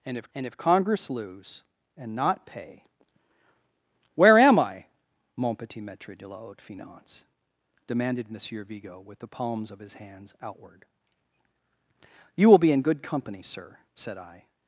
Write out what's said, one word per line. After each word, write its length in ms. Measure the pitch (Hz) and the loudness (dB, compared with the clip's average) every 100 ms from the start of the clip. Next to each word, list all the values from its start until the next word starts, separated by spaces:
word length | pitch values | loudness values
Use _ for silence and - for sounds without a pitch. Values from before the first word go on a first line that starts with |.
"And 120 | - 123 | -10 -12
if 120 | - | -12
and 120 | 139 127 | -12 -12
if 120 | - | -4
Congress 520 | 165 185 190 208 - | 2 4 4 -2 -4
lose, 540 | 123 101 95 95 - _ _ _ - | -8 -8 -14 -20 -20 _ _ _ -16
and 180 | 120 | -10
not 320 | 110 147 190 - | -2 -2 -2 -10
pay, 380 | - 82 92 _ _ _ _ _ _ _ _ _ _ _ _ _ | -18 -18 -20 _ _ _ _ _ _ _ _ _ _ _ _ _
where 240 | - 196 220 | 4 8 10
am 200 | 277 208 | 8 6
I, 280 | 107 95 - _ _ _ _ - | 2 -6 -20 _ _ _ _ -6
mon 200 | 123 110 | -6 -6
petit 240 | 113 113 | -12 -14
maître 360 | 101 95 - 98 | -14 -16 -18 -18
de 80 | 101 | -16
la 100 | 98 | -16
haute 240 | 110 98 | -16 -20
finance?" 640 | - 95 - 175 - - _ _ _ _ _ _ - | -18 -18 -16 -20 -20 -20 _ _ _ _ _ _ -8
demanded 440 | 120 123 123 110 | -4 -4 -6 -8
Monsieur 340 | 107 - 110 | -12 -12 -12
Vigo, 360 | 101 107 101 92 | -12 -14 -16 -18
with 200 | 98 101 | -20 -18
the 60 | 117 | -18
palms 440 | - 120 110 107 | -8 -6 -6 -10
of 80 | 101 | -14
his 160 | 101 | -18
hands 400 | - 101 95 101 _ | -18 -20 -20 -20 _
outward. 420 | 113 95 92 90 _ _ _ _ _ _ _ _ _ _ _ _ _ - _ - | -16 -16 -20 _ _ _ _ _ _ _ _ _ _ _ _ _ _ -20 _ 2
"You 140 | 214 | 8
will 80 | 190 | 8
be 140 | 160 | 8
in 100 | 139 | 2
good 200 | 139 151 | 2 -4
company, 400 | - 147 - 98 | -4 -8 -8 -14
sir," 360 | - - 90 - _ | -14 -16 -18 -20 _
said 240 | - - 95 | -16 -14 -14
I. 260 | 87 87 _ _ | -18 -20 _ _